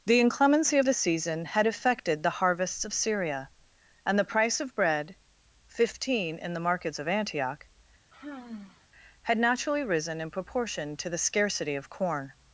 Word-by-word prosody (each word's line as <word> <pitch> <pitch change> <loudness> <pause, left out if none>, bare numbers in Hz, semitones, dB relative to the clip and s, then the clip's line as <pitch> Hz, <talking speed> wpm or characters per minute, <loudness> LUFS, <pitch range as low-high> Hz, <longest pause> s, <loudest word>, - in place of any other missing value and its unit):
The 235 +2 +7
inclemency 280 +5 +5
of 275 - +6
the 270 - +4
season 165 -5 0
had 215 +5 +2
affected 225 - 0
the 175 -1 0
harvests 185 +2 +1
of 215 - -9
Syria; 165 -14 -1 0.6
and 195 +1 +3
the 200 - +1
price 225 +5 +3
of 265 -4 -6
bread, 160 -2 0 0.5
fifteen 235 - -1
in 175 - -7
the 165 0 -5
markets 170 -4 -1
of 160 - -5
Antioch, 155 -9 -2 1.6
had 230 0 +1
naturally 250 +5 +2
risen 160 - -2
in 160 0 -7
proportion 190 -5 -5
to 180 +4 -6
the 175 - -4
scarcity 170 -5 +1
of 140 +1 -8
corn. 150 -8 -4
185 Hz, 155 wpm, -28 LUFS, 160-230 Hz, 1.6 s, The